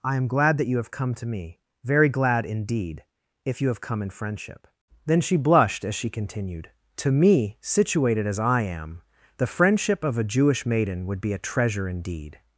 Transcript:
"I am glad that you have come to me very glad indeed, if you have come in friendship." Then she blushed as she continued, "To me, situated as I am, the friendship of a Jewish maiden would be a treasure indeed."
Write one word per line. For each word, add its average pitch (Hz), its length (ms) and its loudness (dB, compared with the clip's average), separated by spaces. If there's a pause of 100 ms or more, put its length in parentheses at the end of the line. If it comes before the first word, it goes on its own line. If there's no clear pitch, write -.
"I 135 120 -2
am 131 120 0
glad 143 300 2
that 135 100 0
you 123 100 0
have 117 120 -4
come 127 260 -2
to 117 120 -10
me 92 320 -8 (240)
very 147 260 4
glad 127 360 2
indeed, 104 580 -4 (400)
if 127 180 -4
you 139 60 0
have 120 140 -2
come 110 200 -4
in 98 80 -4
friendship." - 580 -10 (380)
Then 165 160 2
she - 160 0
blushed 139 480 4
as 104 80 -4
she - 160 -6
continued, 95 640 -8 (260)
"To - 140 0
me, 139 500 4
situated 127 640 0
as 101 140 -2
I 120 240 2
am, 82 400 -8 (360)
the 127 80 0
friendship 202 580 2
of 123 120 -2
a 113 80 0
Jewish 127 400 2
maiden 98 420 -2
would 98 140 -6
be 104 120 -2
a 95 60 -4
treasure 101 500 -2
indeed." 85 500 -8 (180)